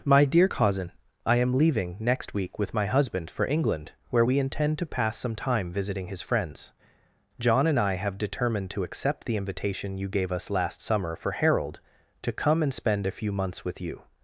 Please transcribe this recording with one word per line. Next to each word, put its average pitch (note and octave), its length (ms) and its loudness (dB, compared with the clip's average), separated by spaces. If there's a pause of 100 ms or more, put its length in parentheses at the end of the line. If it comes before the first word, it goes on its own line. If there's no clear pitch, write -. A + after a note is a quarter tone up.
"MY C#3 200 6
DEAR E3 220 4
COUSIN: G2 480 0 (340)
I A#2+ 100 4
am B2 160 2
leaving B2 460 2
next A#2+ 340 -2
week F#2+ 240 -2
with G#2 160 -2
my G#2 140 0
husband G2 420 0
for - 160 -2
England, A2+ 460 0 (200)
where A#2 140 4
we B2+ 160 2
intend D3 380 0
to - 180 -6
pass A2+ 220 -2
some A2+ 180 -4
time G#2 380 -2
visiting F#2+ 360 -2
his F#2+ 120 -6
friends. F#2+ 500 -2 (680)
John A#2+ 280 4
and C#3+ 140 2
I G2 140 2
have G2 240 -4
determined G#2+ 520 -2
to G2 120 -2
accept - 420 -4
the A2+ 120 -2
invitation G2 600 -4
you G2 120 -4
gave F#2+ 220 0
us F2+ 200 -4
last F2+ 320 -2
summer F#2 340 0
for - 160 -4
Harold F#2 480 0 (440)
to A#2 100 -2
come D#3+ 280 0
and C#3 120 0
spend G2+ 340 0
a F#2+ 100 -4
few G#2+ 140 -2
months F#2+ 320 -4
with F2 160 -6
you. E2+ 220 -6 (220)